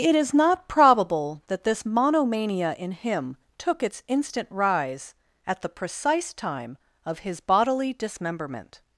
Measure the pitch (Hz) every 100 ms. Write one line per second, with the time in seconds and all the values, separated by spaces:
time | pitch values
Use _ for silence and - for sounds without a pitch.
0 | 320 311 277 285 320 359 - - 277 233
1 | 175 165 147 151 _ 190 220 220 220 226
2 | 277 311 254 220 214 185 170 - 180 180
3 | 233 190 131 131 _ - - 339 220 -
4 | - 269 285 247 208 190 196 175 135 135
5 | - _ _ _ - 196 175 - 180 -
6 | 285 320 339 - 190 139 117 135 _ _
7 | 160 165 202 170 - 196 240 262 269 254
8 | 214 - 170 170 147 120 - - _